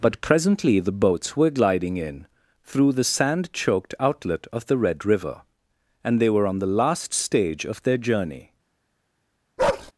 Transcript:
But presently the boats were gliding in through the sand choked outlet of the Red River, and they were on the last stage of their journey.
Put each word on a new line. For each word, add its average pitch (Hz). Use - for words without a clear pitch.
But 113
presently 160
the 92
boats 98
were 156
gliding 92
in 76
through 139
the 127
sand 156
choked -
outlet 113
of 113
the 135
Red 90
River, 87
and 117
they 113
were 104
on 95
the 98
last 120
stage 85
of -
their 127
journey. 101